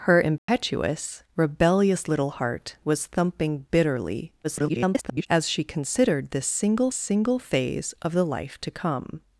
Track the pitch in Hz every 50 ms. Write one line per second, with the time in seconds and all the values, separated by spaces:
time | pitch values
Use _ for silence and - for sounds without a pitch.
0 | - - 175 175 - 156 156 151 _ - 233 254 - - - - 73 - 151 -
1 | - - - - - _ _ - 160 151 151 - 170 170 185 196 202 196 185 170
2 | - - 156 143 139 143 - - 127 120 120 - _ - - _ _ 151 151 147
3 | - - - 185 175 180 175 - 160 151 151 139 139 _ - 165 165 151 135 120
4 | 95 82 95 117 - - _ _ - 156 - - 147 147 160 - - 185 190 -
5 | - - 127 143 - - 170 165 156 - - - 156 - - 160 143 - - -
6 | 254 240 160 139 135 135 - 139 131 - - - - 202 220 226 247 262 - -
7 | - - 202 208 220 247 254 247 - - - 131 127 - - - - - - _
8 | - 165 160 180 180 160 127 - - 135 - - - - - - - 170 143 127
9 | - - - 156 _ _ _